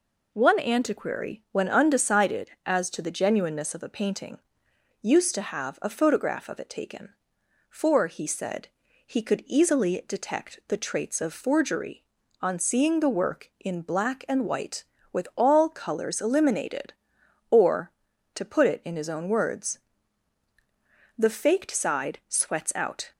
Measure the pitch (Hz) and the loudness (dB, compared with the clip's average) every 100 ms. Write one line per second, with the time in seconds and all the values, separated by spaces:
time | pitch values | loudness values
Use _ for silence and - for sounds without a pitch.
0 | _ _ _ 208 240 226 - 240 233 160 | _ _ _ 2 4 4 2 0 0 -6
1 | - 113 - 214 _ 196 190 226 311 254 | -6 -6 -6 -10 _ -2 2 4 4 4
2 | - 208 196 107 - - - 185 180 - | 2 2 2 -2 -8 -12 -4 -2 -2 -6
3 | 165 175 190 220 170 151 151 - - - | -8 0 2 2 0 -4 -8 -8 -12 -4
4 | 202 196 - - _ _ _ _ _ _ | -4 -4 -10 -16 _ _ _ _ _ _
5 | 208 320 349 - 196 156 135 - 214 - | 4 4 4 -4 -6 -6 -8 -6 -8 2
6 | 311 285 - - - - - - - - | 2 2 0 -6 -10 -12 -10 -10 -10 -14
7 | - _ _ _ _ _ _ - 311 277 | -18 _ _ _ _ _ _ -2 2 2
8 | 165 - 151 - 117 - - _ _ _ | 2 -4 -8 -6 -6 -8 -10 _ _ _
9 | _ 240 220 208 - 262 339 285 180 180 | _ -4 0 -2 0 2 4 4 0 -2
10 | - 196 - - - - - 208 - 160 | -6 -10 -6 -8 -8 -20 -6 -6 -4 -4
11 | - - 160 - 254 302 294 165 - - | -4 -6 -6 -6 0 2 2 -4 -6 -14
12 | _ _ _ _ 185 180 - 240 302 330 | _ _ _ _ -6 -2 -2 2 2 2
13 | 294 185 156 - - _ 196 175 165 175 | 2 2 -2 -4 -18 _ -6 -6 -4 -2
14 | 226 262 - 269 190 143 - - - _ | -2 -6 -2 -2 0 -4 -6 -12 -16 _
15 | _ 180 180 - 247 302 320 - - 143 | _ -6 -6 2 4 6 4 -2 -6 -4
16 | - - 214 285 302 180 - - - _ | -4 -4 0 4 4 2 -4 -8 -10 _
17 | _ _ _ _ _ 233 175 - 175 _ | _ _ _ _ _ 8 8 4 -4 _
18 | _ _ _ - 190 311 254 - 175 165 | _ _ _ -12 -2 4 4 2 -6 -6
19 | 156 160 175 220 170 - - - _ _ | -6 -6 -2 0 0 -4 -8 -10 _ _
20 | _ _ _ _ _ _ _ _ _ _ | _ _ _ _ _ _ _ _ _ _
21 | _ - 220 220 285 381 - - 175 143 | _ 0 0 2 2 2 0 -4 -2 -2
22 | 139 165 _ - - 156 - - 160 - | -4 -8 _ -4 -2 -4 -4 -4 -6 -6
23 | - | -14